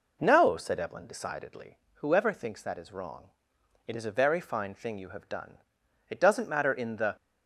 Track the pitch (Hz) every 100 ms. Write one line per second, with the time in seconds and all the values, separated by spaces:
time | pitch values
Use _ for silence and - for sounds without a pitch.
0 | _ _ 165 311 330 85 - 87 85 85
1 | 82 - - 73 - - - _ _ _
2 | 147 175 214 - 117 101 - 87 82 98
3 | 90 62 64 _ _ _ _ _ - 113
4 | 110 101 139 175 - 117 98 98 117 101
5 | 92 98 - 92 - - _ _ _ _
6 | _ - 185 214 214 151 143 127 113 110
7 | 107 98 _ _